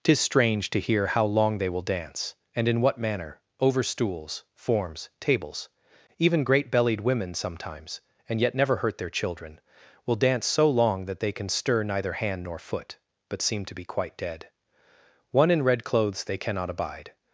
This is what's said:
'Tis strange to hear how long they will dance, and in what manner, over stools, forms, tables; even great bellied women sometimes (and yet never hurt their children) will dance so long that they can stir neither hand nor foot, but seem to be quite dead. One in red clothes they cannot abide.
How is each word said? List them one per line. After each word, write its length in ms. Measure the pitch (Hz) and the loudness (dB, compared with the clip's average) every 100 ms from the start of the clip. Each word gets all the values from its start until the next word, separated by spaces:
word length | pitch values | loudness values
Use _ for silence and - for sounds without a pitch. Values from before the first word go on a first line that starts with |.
'Tis 160 | - 151 | 6 4
strange 500 | - 139 120 107 95 | 4 4 4 2 0
to 80 | 107 | -2
hear 280 | - 110 98 | 2 2 2
how 160 | 117 | 2
long 360 | 107 104 107 104 | 2 4 2 2
they 100 | 95 | -2
will 140 | 87 | -2
dance, 520 | 90 92 76 - - - _ | -2 -4 -4 -10 -10 -12 _
and 120 | - 120 | -2 2
in 140 | 117 | 4
what 160 | 127 - | 2 0
manner, 420 | 110 101 80 - _ _ | -4 -4 -6 -14 _ _
over 240 | 135 131 | 2 2
stools, 600 | 120 - 113 85 78 - _ | -2 -2 -2 -2 -8 -12 _
forms, 540 | _ - 110 90 80 - _ | _ 0 0 0 -8 -16 _
tables; 500 | - 120 76 - - _ _ _ _ _ | -2 0 -2 -12 -14 _ _ _ _ _
even 260 | 165 165 | 2 2
great 280 | 127 139 143 | 2 2 2
bellied 300 | 123 120 107 | 2 2 2
women 340 | 110 127 92 | 0 0 -2
sometimes 680 | 87 95 82 - 78 80 - _ _ - | -6 -6 -6 -10 -12 -14 -18 _ _ -4
(and 140 | 113 | 0
yet 140 | 120 | 0
never 220 | 131 135 113 | 2 0 0
hurt 200 | 113 - | -2 -4
their 140 | 87 | -6
children) 500 | - 95 87 80 80 _ _ - _ - | -4 -4 -6 -12 -16 _ _ -20 _ -2
will 80 | |
dance 320 | 113 127 127 - | 2 4 2 0
so 200 | - 156 | 4 4
long 380 | 120 117 95 | 6 4 2
that 140 | 95 92 | -4 -4
they 120 | 107 | -4
can 160 | - 98 | -4 -4
stir 360 | - - 117 | -2 0 0
neither 300 | 104 98 95 | 0 -2 -2
hand 300 | 85 107 95 | -2 -4 -4
nor 160 | 87 82 | -6 -10
foot, 400 | - 87 - - _ _ _ | -6 -8 -8 -20 _ _ _
but 140 | 101 | -4
seem 240 | - 104 98 | -2 -4 -6
to 80 | |
be 100 | 92 | -10
quite 320 | 87 - 87 - | -6 -4 -6 -6
dead. 320 | 90 82 - _ _ _ _ _ _ _ _ | -8 -8 -14 _ _ _ _ _ _ _ _
One 180 | 127 160 | 4 4
in 120 | 170 | 4
red 220 | 127 120 | 4 2
clothes 400 | - 120 107 101 | 2 2 2 -2
they 140 | - 98 | -6 -4
cannot 320 | - 98 90 | -4 -4 -4
abide. 420 | 90 80 76 - _ _ | -4 -6 -8 -16 _ _